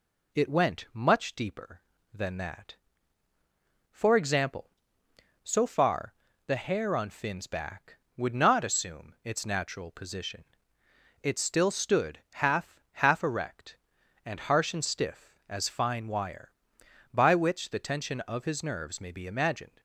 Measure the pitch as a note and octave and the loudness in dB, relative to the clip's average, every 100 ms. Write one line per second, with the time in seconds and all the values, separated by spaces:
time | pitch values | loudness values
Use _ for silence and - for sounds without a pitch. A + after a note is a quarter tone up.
0 | _ _ _ D3 C#3 D3+ E3 F2+ - A2 | _ _ _ 0 2 2 2 0 -12 0
1 | B2+ A3 - - G#2+ - - F#2 _ _ | 4 4 2 -6 -6 -6 -16 -20 _ _
2 | _ G2+ F#2+ F#2 F2 F2 - - _ _ | _ -6 -6 -4 -6 -8 -16 -20 _ _
3 | _ _ _ _ _ _ _ _ _ _ | _ _ _ _ _ _ _ _ _ _
4 | G#3 A#3 C#3+ C#3+ C3+ - - _ _ _ | 4 4 4 0 0 -4 -14 _ _ _
5 | _ _ _ _ - - A#3+ - C3 E2+ | _ _ _ _ 0 2 2 4 4 2
6 | - _ _ _ - B2+ - G3 A3 D3 | -6 _ _ _ -4 -4 -2 -2 0 -2
7 | G#2 - A2 F#2 - E2+ D#2 - _ - | -2 -6 -8 -8 -6 -6 -6 -12 _ -20
8 | _ - B2 A#2+ E3+ B3+ G#2 - F#2+ D#2 | _ -4 -4 4 4 6 2 -2 -4 -12
9 | D#2+ _ A#2 A2+ G#2+ G2 F2 - E2+ - | -18 _ -10 -8 -2 -2 -2 -10 -12 -12
10 | F#2 F#2+ - - - _ _ _ _ _ | -10 -8 -8 -12 -20 _ _ _ _ _
11 | _ _ C#3+ C3+ - E3 F#3+ - - F#3 | _ _ -4 -2 0 2 2 0 2 2
12 | D#2+ - _ - C#3 D#3 - _ _ - | 2 -8 _ -2 2 2 -4 _ _ 4
13 | C#3 D3+ D#3+ A2+ D2+ _ - - _ _ | 4 4 0 -2 -4 _ -20 -20 _ _
14 | _ _ A#2+ G2+ - D3 D#3+ E3 - - | _ _ -10 -10 2 2 2 -4 -4 -2
15 | D3 - - _ - G2+ - - A#2+ A#2 | -2 -4 -20 _ -10 -4 -4 0 -2 -2
16 | A2 G#2 F#2+ - - _ _ _ - - | -4 -4 -4 -8 -18 _ _ _ -20 -20
17 | _ A2+ C3+ F3 E3 F3+ - G#2+ - C#3+ | _ 6 6 6 2 0 -6 -6 -4 -6
18 | - B2+ - A#2 D#3+ D3 D#3 G2 D#2 - | -4 -6 -4 -4 -4 -4 -6 -6 -8 -10
19 | F2+ F2 F2+ A2+ D#3+ D3 - _ | -10 -10 -8 -2 -2 -2 -12 _